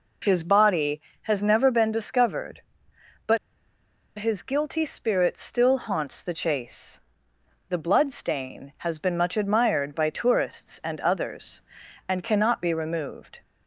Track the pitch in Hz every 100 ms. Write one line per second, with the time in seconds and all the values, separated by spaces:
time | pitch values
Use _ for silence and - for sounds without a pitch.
0 | _ _ 208 180 165 202 214 175 147 147
1 | _ _ - 202 208 220 262 233 220 220
2 | - 254 233 151 71 - _ _ _ _
3 | - _ - 220 _ _ _ _ _ _
4 | _ 208 214 202 - 277 302 320 311 -
5 | 226 190 180 - - - 247 262 - 175
6 | 143 160 170 165 165 143 120 - - -
7 | _ _ _ _ _ _ _ 175 165 214
8 | 285 - - 143 131 131 175 _ 170 156
9 | 185 175 175 220 202 214 240 156 143 147
10 | 156 - 240 202 131 - - - 165 156
11 | 170 185 123 78 - - _ - - -
12 | - 185 - 208 220 233 175 160 160 165
13 | 139 - - - _ _